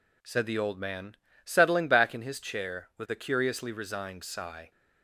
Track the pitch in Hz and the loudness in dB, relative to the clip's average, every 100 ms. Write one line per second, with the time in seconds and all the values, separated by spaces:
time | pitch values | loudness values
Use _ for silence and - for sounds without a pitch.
0 | _ _ - 123 113 110 104 92 98 95 | _ _ -4 -2 0 0 -2 -2 -6 -8
1 | 98 - _ _ - - 165 170 156 120 | -10 -18 _ _ 0 6 6 6 6 6
2 | 117 120 120 135 - 107 95 90 - - | 6 0 -8 -10 -8 -6 -4 -8 -12 -12
3 | 113 110 - 131 127 123 123 110 98 101 | -8 -6 0 2 2 -2 -8 -8 -6 -6
4 | 98 92 - - 85 82 82 _ _ _ | -6 -10 -10 -8 -8 -10 -18 _ _ _